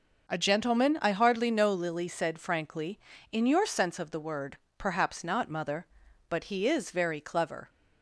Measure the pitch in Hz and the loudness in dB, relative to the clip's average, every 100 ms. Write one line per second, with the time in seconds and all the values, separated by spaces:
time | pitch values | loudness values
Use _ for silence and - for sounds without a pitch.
0 | _ _ _ 185 208 202 240 233 277 311 | _ _ _ -2 2 2 4 4 4 4
1 | 208 190 240 226 233 220 208 190 175 170 | 2 4 4 4 2 4 2 2 -2 -4
2 | 175 - 165 160 - 165 156 165 156 214 | -6 -2 -2 -2 -4 -4 -4 -6 -8 -8
3 | - - - 220 240 320 415 - 180 - | -18 -20 -6 0 4 4 2 0 -2 -2
4 | 160 160 156 151 139 - _ _ 202 175 | -6 -6 -6 -6 -8 -12 _ _ -4 0
5 | 160 - 165 214 220 156 147 151 - - | -2 -2 -4 -4 -2 -6 -4 -6 -8 -20
6 | - - _ 165 - 190 214 311 180 175 | -20 -20 _ -6 -4 -2 0 0 -2 -2
7 | 170 151 - 170 160 - - _ _ _ | 0 -2 -4 -2 -2 -6 -16 _ _ _